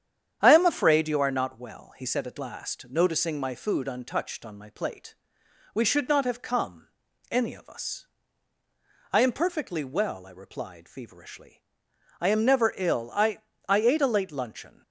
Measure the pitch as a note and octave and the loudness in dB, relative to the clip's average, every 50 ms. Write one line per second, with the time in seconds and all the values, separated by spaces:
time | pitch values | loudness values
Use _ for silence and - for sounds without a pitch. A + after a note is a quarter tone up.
0 | _ _ _ _ _ _ _ _ - A3+ D4 E4+ F4+ F4 - - - E3 D3+ D#3+ | _ _ _ _ _ _ _ _ 8 8 8 10 8 4 0 4 4 6 6 6
1 | D#3 D#3 D3+ C#3+ C#3 C#3 C3+ C3 C3 C3 - A2+ B2 A2+ G2 - C#3 - - - | 2 0 0 0 0 0 0 -2 -4 -4 -6 -12 -14 -12 -12 -14 -18 -20 -14 -12
2 | C3 B2 - D3+ A#2+ B2 - - C3+ A#2+ G#2+ F2+ - - - - - A#2+ B2+ D#3 | -10 -6 -6 -4 -6 -6 -8 -8 -10 -10 -10 -12 -10 -10 -12 -12 -12 -6 0 0
3 | F3+ F3+ E3 - - E3+ D#3 D3 C#3 C3 B2+ - - G#3+ G3 D3+ B2+ C3 B2+ B2+ | 0 0 0 -2 -4 -4 -4 -4 -4 -6 -6 -4 -2 -2 -2 0 -2 -4 -6 -8
4 | A#2+ - F3 F3 - - - - - A2 G#2 G2+ G#2 G#2+ _ - E3+ C#3+ - - | -10 -4 -4 -4 -4 -4 -12 -12 -12 -14 -14 -14 -16 -18 _ -6 -6 -6 -6 -8
5 | - - _ _ _ _ _ _ _ _ _ _ _ _ _ G#3 A#3 - - C#4+ | -20 -20 _ _ _ _ _ _ _ _ _ _ _ _ _ 0 0 2 2 0
6 | B3+ B3+ D4 C#4+ C4 B3+ A#3 - - - B3 A#3 C#3 G2 F2 E2 - _ _ _ | 2 2 2 2 2 0 -4 -4 -4 -2 0 0 0 -2 -8 -20 -20 _ _ _
7 | _ _ _ _ _ _ - B3 A#3+ E3+ A#2 F#2+ - - - - - - - - | _ _ _ _ _ _ -2 -2 -2 -2 -6 -12 -16 -18 -14 -10 -10 -10 -10 -10
8 | _ _ _ _ _ _ _ _ _ _ _ _ _ _ _ _ _ _ _ _ | _ _ _ _ _ _ _ _ _ _ _ _ _ _ _ _ _ _ _ _
9 | _ _ - G#3 B3 B3+ - - E4 F#4 - D#4+ - - F3+ D#3+ C#3+ C3 C3 F3+ | _ _ 2 4 4 2 2 0 -2 0 0 -4 -6 -4 -4 -4 -4 -2 -2 -2
10 | G#3+ F3 A2 F#2 F#2 F#2+ F#2 F2+ G2 _ - C#3+ A#2 F#2+ F2+ E2+ E2+ - - C3+ | -2 -2 -4 -8 -12 -16 -16 -16 -18 _ -8 -8 -8 -8 -10 -18 -20 -16 -14 -14
11 | A#2+ G#2 F#2+ F2 E2+ - - - D#2 C2+ _ _ _ _ _ _ _ _ _ _ | -14 -14 -16 -20 -18 -18 -18 -18 -20 -20 _ _ _ _ _ _ _ _ _ _
12 | _ _ _ _ E3 F#3+ G#3+ G#3+ A3 B3 C4+ A#3+ A#3 G#3+ - - F#3 F3 D3 A#2+ | _ _ _ _ 0 2 2 4 4 4 4 4 4 0 0 0 0 0 0 0
13 | A#2 A#2+ - G3+ G#3+ A3+ F#3+ - _ _ _ _ _ - G3 G#3+ A3 A#3+ D4 D#4 | -2 -4 0 0 0 0 0 -6 _ _ _ _ _ 0 2 4 4 4 4 4
14 | D4 B3+ A3 G3+ G3 E3+ D#3 C#3 B2 A2+ - - - D#2 A1 _ _ _ | 2 2 2 0 0 -2 -4 -6 -6 -6 -8 -16 -18 -18 _ _ _ _